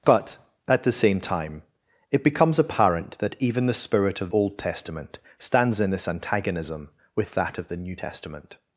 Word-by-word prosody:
But, - - +4 0.3
at - - +4
the 125 - +2
same 110 -6 +4
time, 75 -4 -4 0.5
it 140 - +1
becomes 155 +2 +4
apparent 95 - +2
that 105 - -3
even 125 0 +1
the 125 - +2
spirit 100 -3 +2
of 95 -3 -6
Old 100 -1 +1
Testament 80 -3 -6 0.2
stands 120 -4 +2
in 100 -2 +1
this 95 -2 -1
antagonism 85 -4 -4 0.2
with - - -3
that - - -1
of - - -8
the 85 - -7
New 90 +1 -9
Testament. - - -10
100 Hz, 170 wpm, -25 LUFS, 85-120 Hz, 0.5 s, But